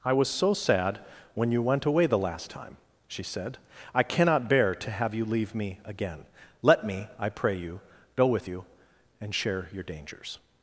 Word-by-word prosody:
"I 130 - +2
was 135 0 +4
so 185 +10 +3
sad 100 - +1 0.3
when 115 +2 0
you 120 0 +2
went 135 +4 +1
away 165 +4 +5
the - - +3
last 90 -4 -4
time," - - -14 0.3
she - - -9
said," - - -7 0.4
I - - +6
cannot 160 -8 +3
bear 130 -9 +5
to - - -7
have 115 -1 -2
you 115 0 -2
leave 110 0 -2
me 100 -3 -6
again. 100 -7 -8 0.4
Let - - +7
me, 100 +1 -6
I 105 -1 -1
pray 100 - -1
you, 85 +1 -10 0.3
go 130 0 +5
with 110 -6 0
you 90 0 -9 0.6
and 105 -1 -8
share 95 -1 -1
your 95 -2 -9
dangers." 75 -1 -11
110 Hz, 190 wpm, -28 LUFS, 95-130 Hz, 0.6 s, Let